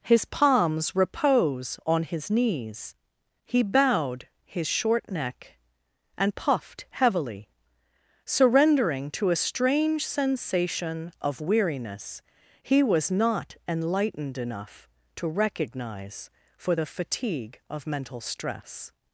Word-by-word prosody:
His 230 -2 +5
palms 175 - +3
repose 185 - +2
on 165 0 +2
his 165 +3 -5
knees, 165 - -1 0.5
he 245 0 +2
bowed 195 - +2 0.2
his 165 -3 -4
short 225 +6 +1
neck 135 - -6 0.6
and 195 +2 0
puffed - - -1
heavily, 150 - 0 0.8
surrendering 255 - +5
to 190 +3 0
a 170 - +3
strange 300 - +2
sensation 175 - -1
of 145 +1 -3
weariness 150 - -1 0.4
he 275 +2 +4
was 190 - +2
not 220 +3 0
enlightened 165 -4 -2
enough 120 - -8 0.3
to 165 - -4
recognize 130 - -4 0.3
for 175 -1 0
the 160 -2 0
fatigue 165 - -4
of 150 -2 -8
mental 135 -5 -5
stress. 110 - -6
170 Hz, 105 wpm, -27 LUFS, 140-230 Hz, 0.8 s, His